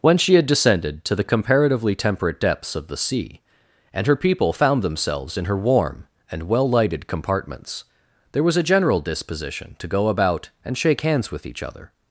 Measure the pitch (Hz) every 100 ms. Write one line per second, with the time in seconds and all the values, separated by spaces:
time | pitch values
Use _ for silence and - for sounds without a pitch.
0 | 151 175 - 180 139 147 123 92 78 76
1 | - 101 - 110 110 135 147 127 113 98
2 | 107 95 85 80 98 76 - 80 76 -
3 | - 131 78 - _ _ _ _ _ 95
4 | 107 143 185 185 85 - 139 139 92 78
5 | - 71 67 98 90 101 107 131 78 -
6 | - _ _ 82 85 117 135 120 107 80
7 | - 85 80 95 - 64 - - - _
8 | _ _ _ 139 170 170 160 190 175 95
9 | 78 76 - 78 73 - - - 82 98
10 | 107 101 95 85 - _ - 123 165 143
11 | 160 147 - 73 65 - - - - _
12 | _